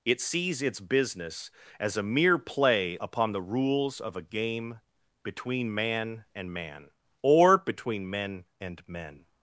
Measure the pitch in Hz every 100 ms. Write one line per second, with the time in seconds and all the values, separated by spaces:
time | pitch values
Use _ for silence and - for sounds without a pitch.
0 | - 123 - 170 180 139 135 104 90 135
1 | 123 92 82 - - _ - - 104 107
2 | 104 131 175 165 - - 135 107 92 87
3 | 104 - 110 98 90 120 135 139 139 -
4 | 107 92 80 107 113 113 117 113 _ _
5 | _ _ 104 - 123 127 117 107 113 113
6 | 113 110 _ 104 90 87 80 73 73 _
7 | _ _ 135 156 180 190 - - 123 104
8 | 92 101 101 95 87 _ 92 85 - 87
9 | 80 73 _ _